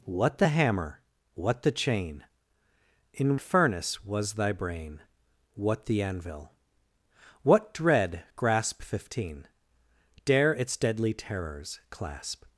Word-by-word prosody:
What 90 -1 0
the 200 - +7
hammer? 100 - +1 0.4
what 120 +8 -1
the 150 - +4
chain? 95 - -2 0.9
In 140 0 +1
furnace 145 - +2
was 105 +1 -3
thy 105 -1 0
brain? 85 -5 -8 0.5
What 110 +1 -2
the 105 -3 +1
anvil? 90 -6 -8 0.9
What 215 0 +6
dread 100 - +2
grasp 110 -1 +1
fifteen 75 -5 -7 0.8
Dare 140 +3 +6
its 125 -3 -2
deadly 110 -2 0
terrors 80 -10 -8
clasp? - - -8
105 Hz, 110 wpm, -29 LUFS, 90-135 Hz, 0.9 s, the